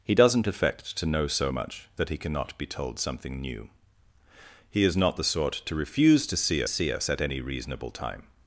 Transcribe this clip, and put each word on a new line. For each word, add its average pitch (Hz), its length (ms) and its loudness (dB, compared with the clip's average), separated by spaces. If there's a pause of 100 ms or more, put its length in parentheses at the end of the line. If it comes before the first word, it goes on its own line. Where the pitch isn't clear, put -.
He 104 120 2
doesn't 117 320 8
affect - 500 -2
to - 80 -4
know 78 220 2
so 69 240 0
much - 460 -6
that - 140 -2
he 76 80 -4
cannot 76 400 -6
be 71 80 -6
told 64 320 -8
something 65 420 -6
new. 60 280 -8 (1000)
He 104 140 2
is 90 120 4
not 92 200 4
the 80 80 -4
sort 76 300 -2 (120)
to 82 100 -6
refuse 143 520 4
to 92 80 -4
see 78 300 0
see 76 260 -2
us 60 180 -4
at 71 120 -2
any 69 180 -2
reasonable 64 520 -8
time. 53 320 -10 (220)